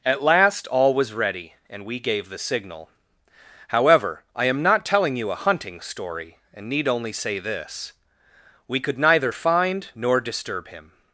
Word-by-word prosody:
At 135 +2 0
last 190 +6 +5
all 135 +1 +4
was 130 -5 -1
ready, 90 -7 -3 0.2
and 100 0 -13
we 120 +3 -7
gave 105 -5 -3
the 95 - -11
signal. 85 -8 -6 0.8
However, - - +4
I 120 - 0
am 130 +3 0
not 215 +4 +4
telling 195 -9 +2
you 115 -4 -4
a - - -4
hunting 180 - -2
story, 80 0 -10
and 105 +1 -15
need 145 +4 -1
only 120 -3 -1
say 100 -1 -4
this - - -8 0.7
we 130 +2 -1
could 135 0 -4
neither 160 +3 +4
find 180 +3 0
nor 125 +3 +1
disturb 120 -1 -7
him. - - -18
125 Hz, 165 wpm, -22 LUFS, 105-155 Hz, 0.8 s, last